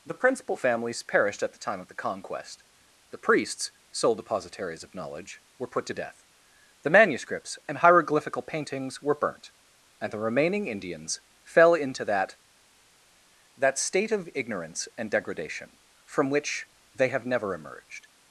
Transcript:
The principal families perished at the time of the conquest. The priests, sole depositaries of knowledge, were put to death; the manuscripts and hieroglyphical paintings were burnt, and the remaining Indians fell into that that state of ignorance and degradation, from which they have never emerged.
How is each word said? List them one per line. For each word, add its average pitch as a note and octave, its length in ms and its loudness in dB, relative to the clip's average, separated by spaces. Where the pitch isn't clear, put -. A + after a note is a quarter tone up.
The D#3+ 120 -10
principal B3+ 420 0
families A#2 460 -2
perished G#2+ 400 2
at - 100 -4
the - 60 -20
time G#2 200 -6
of F2+ 80 -14
the - 120 -14
conquest. F#2+ 640 -8
The - 80 -14
priests, - 520 0
sole A#2+ 240 2
depositaries F#2 680 -6
of F2 120 -20
knowledge, D#2+ 480 -12
were B2 80 -6
put - 180 -4
to - 80 -8
death; - 300 -10
the - 80 -2
manuscripts D#3 800 4
and D3 100 -6
hieroglyphical D3+ 640 6
paintings C3+ 600 -8
were C#3+ 100 2
burnt, - 380 -2
and G#2+ 100 -4
the A2 60 -6
remaining C#3+ 480 0
Indians F2 560 -8
fell E3+ 320 8
into C3+ 300 -4
that G2 320 0
that C3 220 2
state G#3+ 340 -2
of G3 220 -4
ignorance G2+ 540 -6
and G#2+ 140 -6
degradation, F#2 680 -4
from C3+ 280 0
which - 340 -2
they C3 140 2
have B2 180 -4
never A#2 260 -2
emerged. - 540 -14